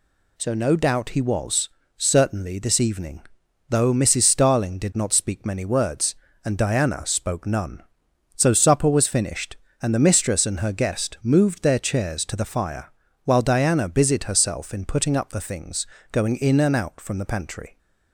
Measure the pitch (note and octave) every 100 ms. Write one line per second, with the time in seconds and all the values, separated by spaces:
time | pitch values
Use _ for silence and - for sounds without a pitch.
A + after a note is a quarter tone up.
0 | _ _ _ _ A#2+ A2+ A#2+ E3 D3 B2
1 | - C#3 B2 G2 B1+ - - _ _ _
2 | - C#3+ C3+ G2+ F2+ F#2+ A2+ - A#2 F#2+
3 | E2 C#2+ - - _ _ _ A2+ B2 B2
4 | C3+ C3 - - C3+ B2+ F#2+ F#2 G2+ G#2+
5 | G#2 - - F#2+ A2 F#2+ F#2 C3 G2+ D2+
6 | - - _ _ A#2 G2+ G#2 A#2 C#3+ D#2+
7 | - - - F2 G#2 A2 F2+ - _ _
8 | _ _ _ - C3 A2+ D#3+ C#3+ D3+ D3
9 | - B2+ G2+ - - - _ _ A#2 A2+
10 | D#3+ F3+ - G2+ G#2+ F#2 A2 G2 A#2 -
11 | - - A2+ D#3 G3+ F3 D3+ B2+ - C3+
12 | F#2 D#2 - G#2 G#2+ B2 F#2 C2+ - _
13 | _ _ - B2+ B2 B2+ C#3+ E3 F#2+ C3
14 | C#3 C3 - G2 - E2+ - G2+ F#2+ C#3+
15 | - C#3 - G#2 - F#2 - - - -
16 | _ B2 A2 B2+ C#3 C#3 D3 C3+ F2 -
17 | - G2 G2 A2 D#2 - - _ _ _
18 | _